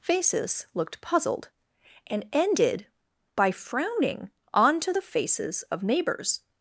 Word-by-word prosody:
Faces 360 Hz, +1 st, +1 dB
looked -, -, -4 dB
puzzled, 345 Hz, +9 st, -1 dB, 0.6 s
and 210 Hz, 0 st, -4 dB
ended 410 Hz, +10 st, +3 dB, 0.5 s
by 195 Hz, -2 st, +4 dB
frowning 430 Hz, -, -2 dB, 0.2 s
onto 330 Hz, +4 st, +5 dB
the 390 Hz, +1 st, 0 dB
faces 460 Hz, +5 st, -1 dB
of -, -, -4 dB
neighbors. 265 Hz, -, +1 dB
355 Hz, 110 wpm, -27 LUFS, 295-410 Hz, 0.6 s, onto